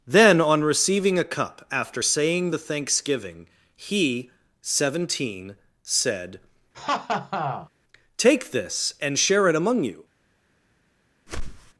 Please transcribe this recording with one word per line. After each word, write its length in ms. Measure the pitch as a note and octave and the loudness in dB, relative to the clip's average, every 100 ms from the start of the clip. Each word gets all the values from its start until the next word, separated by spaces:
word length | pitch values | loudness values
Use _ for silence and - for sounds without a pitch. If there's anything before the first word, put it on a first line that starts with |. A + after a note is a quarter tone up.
| - | 4
Then, 340 | E3 A3 E3+ | 8 8 8
on 220 | D#3 D#3 | 4 2
receiving 560 | D3+ C#3 - G3 F#3+ F3+ | 2 2 2 2 2 0
a 40 | |
cup, 420 | D#3 - A#2 - - | -2 -4 -6 -8 -8
after 300 | C3+ A#2 B2 | -6 -6 -4
saying 520 | - D3+ D#3 F3 F3+ | -2 0 0 0 -2
the 80 | D#3 | -4
thanksgiving, 880 | - D3 C3+ - - C3+ G2 E2 E2+ _ _ _ | -6 -8 -4 -4 -2 -4 -6 -16 -20 _ _ _
he 540 | - G3+ D3+ A#2+ C3 _ _ _ | -4 0 0 -2 -8 _ _ _
seventeen 920 | - - C#3+ D#3 E3+ - C3 F#2+ F#2+ G2+ _ _ | -6 -2 -2 -2 -6 -4 -6 -8 -14 -18 _ _
said:" 580 | - - C3 G2 F2+ - _ _ _ - - B3+ - G3+ - F#3 D3 A2 - _ _ _ _ - | -4 -2 -2 -4 -10 -16 _ _ _ -12 -4 -4 -2 -6 -4 -6 -6 -6 -12 _ _ _ _ 4
Take 340 | A#3 D4+ - | 4 4 0
this 420 | B2+ F2 - - - | -6 -6 -6 -6 -4
and 180 | D3 C#3 | -4 0
share 300 | - G3 F#3+ | 2 4 4
it 60 | D#3 | 2
among 280 | F#3+ B3 | 0 0
you. 160 | B2+ D#2 - _ _ _ _ _ _ _ _ _ _ _ - - - - - | -2 -6 -20 _ _ _ _ _ _ _ _ _ _ _ -10 -6 -6 -8 -20